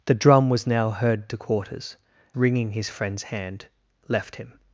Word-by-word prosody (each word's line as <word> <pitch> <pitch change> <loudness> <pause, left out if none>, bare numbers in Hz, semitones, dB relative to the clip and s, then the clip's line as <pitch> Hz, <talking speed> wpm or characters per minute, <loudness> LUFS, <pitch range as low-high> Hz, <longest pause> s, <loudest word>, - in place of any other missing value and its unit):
The - - +4
drum 135 +3 +7
was 120 -2 0
now 115 -3 +1
heard 110 -1 -1
to 115 - -9
quarters, 105 -3 -5 0.4
wringing 125 -3 +1
his 110 -1 -5
friend's 100 -1 -6
hand, 95 -4 -9 0.4
left - - -3
him. - - -16
110 Hz, 165 wpm, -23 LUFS, 105-125 Hz, 0.4 s, drum